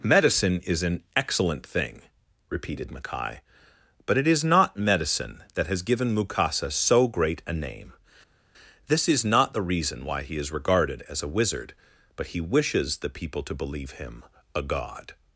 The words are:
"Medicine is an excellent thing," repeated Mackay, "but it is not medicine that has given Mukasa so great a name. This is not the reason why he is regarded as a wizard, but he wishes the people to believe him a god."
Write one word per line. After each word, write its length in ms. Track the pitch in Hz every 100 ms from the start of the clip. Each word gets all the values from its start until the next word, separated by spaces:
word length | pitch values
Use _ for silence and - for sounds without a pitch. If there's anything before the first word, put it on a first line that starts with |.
"Medicine 580 | 107 160 156 - 95 90
is 200 | - 82
an 220 | 87 85 _
excellent 480 | 135 131 - 90 71
thing," 380 | - - 64 - - _ _ _ _
repeated 400 | - - 71 62
Mackay, 520 | 67 - 64 55 53 _ _ - _ _ _ -
"but 100 | 110
it 80 |
is 180 | 147 160
not 320 | 160 175 -
medicine 680 | 101 104 92 78 - 58 - -
that 140 | - 78
has 160 | 92
given 320 | 92 120 123
Mukasa 560 | 107 98 - 80 - 69
so 360 | - - 120 127
great 360 | 92 80 80
a 80 | -
name. 400 | 82 69 53 92 - _ _ _ _ _ - - _ -
This 240 | 156 -
is 160 | 135 110
not 260 | 117 131
the 80 | 113
reason 460 | 90 90 71 60 67
why 160 | 73
he 160 | 71 76
is 120 | 71
regarded 520 | 76 73 92 73 62 -
as 140 | 76
a 60 | 73
wizard, 460 | 92 117 67 - - _ _ _ -
but 120 | 67
he 120 | 87
wishes 580 | 82 135 147 95 69 -
the 120 | 67
people 320 | - 82 -
to 120 | 76
believe 380 | 71 71 73 67
him 320 | - 67 58 - _ _ -
a 60 |
god." 520 | 69 71 55 - - - _